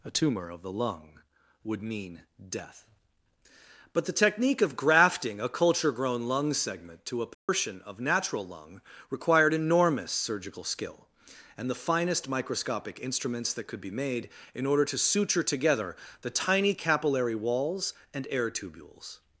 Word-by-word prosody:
A - - -12
tumor 115 - +1
of 85 0 -14
the 95 - -8
lung 90 -8 -5 0.4
would 110 -2 -6
mean 100 -6 -8 0.3
death... - - -10 1.1
but 170 - 0
the 185 - -1
technique 225 +6 +4
of - - +2
grafting 160 - +5
a 125 - -1
culture 170 +1 +3
grown 125 -1 -2
lung 140 +3 0
segment 85 - -4
to 120 -1 -4
a 115 - -4
portion 95 - -2
of 100 0 -14
natural 165 - +1
lung 90 0 -17 0.3
required 160 -2 +5
enormous 165 0 +3
surgical 100 -4 -3
skill, - - -6 0.5
and 125 - -6
the 125 0 -5
finest 170 -1 +1
microscopic 130 -1 -4
instruments 125 -2 -2
that - - -9
could - - -9
be 95 - -10
made 125 0 -4 0.3
in 130 - -4
order 145 +1 +4
to - - -4
suture 205 -4 +3
together 140 - +1 0.3
the - - -5
tiny 195 +2 +3
capillary 150 -9 +1
walls 135 - -1 0.2
and 135 -2 -7
air 120 -4 0
tubules. 90 -7 -10
130 Hz, 150 wpm, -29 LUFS, 105-160 Hz, 1.1 s, grafting